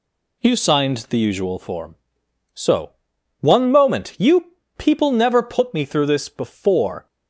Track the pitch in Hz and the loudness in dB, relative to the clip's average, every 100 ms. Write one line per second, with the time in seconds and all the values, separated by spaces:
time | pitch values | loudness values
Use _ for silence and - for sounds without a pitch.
0 | _ _ _ _ 240 240 - 143 135 127 | _ _ _ _ -2 0 2 2 0 -4
1 | - 120 107 95 92 92 - 87 82 85 | -4 -2 0 -2 -4 -6 -8 -10 -10 -18
2 | _ _ _ _ _ - - 98 - _ | _ _ _ _ _ -6 -2 0 -4 _
3 | _ _ _ _ 135 220 254 285 277 131 | _ _ _ _ 2 2 4 4 2 0
4 | - - 214 349 - _ _ - - 302 | -6 -2 2 2 0 _ _ -4 -2 0
5 | 294 233 240 240 233 - 254 160 139 151 | 0 2 2 0 0 -4 -4 -4 -4 -2
6 | 147 147 - - 123 - 202 175 98 78 | 0 -2 -4 -12 -12 -4 0 0 -2 -6
7 | _ _ | _ _